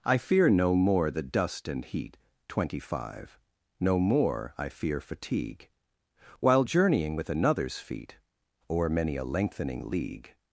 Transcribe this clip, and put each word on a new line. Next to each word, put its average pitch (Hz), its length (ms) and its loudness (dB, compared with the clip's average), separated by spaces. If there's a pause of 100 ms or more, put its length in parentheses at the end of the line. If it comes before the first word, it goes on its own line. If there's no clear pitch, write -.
I 127 140 2
fear 185 320 4
no 90 240 6
more 92 380 4
the 80 100 -4
dust 82 460 -4
and 67 180 -6
heat, 58 320 -8 (300)
twenty 73 540 -4
five 52 360 -14 (420)
No 92 200 2
more 90 580 0
I 71 100 -6
fear 73 320 -4
fatigue, - 720 -8 (680)
While 131 240 4
journeying 117 560 2
with 80 160 -4
another's 82 480 0
feet - 400 -12 (500)
O'er 85 200 0
many 80 260 0
a 65 100 -6
lengthening 67 640 -4
league. - 460 -6 (180)